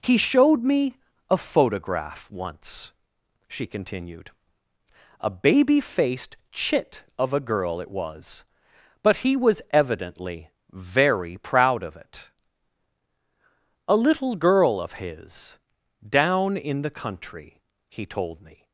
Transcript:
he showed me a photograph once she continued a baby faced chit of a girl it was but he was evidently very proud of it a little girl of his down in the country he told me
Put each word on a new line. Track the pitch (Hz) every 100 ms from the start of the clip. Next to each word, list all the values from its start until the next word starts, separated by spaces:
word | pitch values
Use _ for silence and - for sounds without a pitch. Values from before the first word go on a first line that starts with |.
he | - 240
showed | - 262 285 294
me | 247 285 277 - _ _ _
a | 185
photograph | - 165 127 98 90 87 76 - -
once | 95 90 78 - - - _ _ _ _ _ _
she | - 110
continued | 104 92 95 87 82 - _ _ _ _ _ _ _ _ _
a | 110
baby | 92 135 277 233 294
faced | - - 135 127 - - _
chit | - - 302 - - _ -
of | 131
a | 139
girl | 123 107 87 85
it | 92
was | 98 82 78 - - _ _ _ _ _ _
but | 214 202
he | 262
was | 269 240 196 -
evidently | 151 135 104 90 85 90 85 82 _ _
very | 95 90 95 143 107 85 92
proud | - 131 127 120
of | 85
it | 80 - - - _ _ _ _ _ _ _ _ _ _ _ _ _ _ _ -
a |
little | 214 247 311 262
girl | 202 165 196 156 98
of | 85
his | - 92 82 80 - - - _ _ _ _ 107
down | 139 160 185 196 196
in | 143 139
the | 143 -
country | 123 92 - 82 - _ _ _ _
he | - 104
told | 104 87 80
me | 80 - _